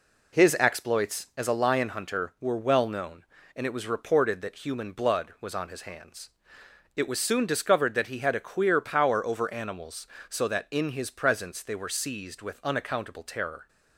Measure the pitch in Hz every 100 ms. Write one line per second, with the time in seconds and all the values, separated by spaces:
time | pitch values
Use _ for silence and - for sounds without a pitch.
0 | _ _ _ 156 175 - 123 - 120 113
1 | 104 - - - 120 117 123 131 117 101
2 | 92 98 87 _ 127 117 117 135 113 101
3 | 87 85 _ - - - 127 120 107 113
4 | - 156 120 95 98 - 147 127 107 95
5 | 120 98 82 - 104 98 90 92 - 82
6 | - - - _ _ - - - _ -
7 | 135 127 - 233 220 147 - 180 131 113
8 | 117 127 139 117 - - 196 165 - 151
9 | 147 110 117 113 117 117 107 92 80 -
10 | - - - - 117 104 - 147 156 135
11 | 123 - 135 113 92 - - 101 95 -
12 | 147 113 92 - 104 - 143 135 - 127
13 | 101 90 - 117 87 76 - _ _